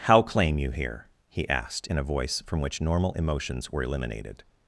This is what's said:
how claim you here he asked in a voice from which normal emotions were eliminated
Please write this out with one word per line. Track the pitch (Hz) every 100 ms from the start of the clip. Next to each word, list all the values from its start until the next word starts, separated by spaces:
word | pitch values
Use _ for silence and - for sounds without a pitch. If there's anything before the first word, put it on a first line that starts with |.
how | - 113
claim | 113 - 82 76
you | 67
here | - 62 57 - _ _
he | - 78
asked | 65 - -
in | - 80
a |
voice | 69 71 65 - -
from | 80
which | 71 -
normal | 82 85 92
emotions | - 80 73 - 65 -
were | 73
eliminated | 62 69 60 53 52 50 - _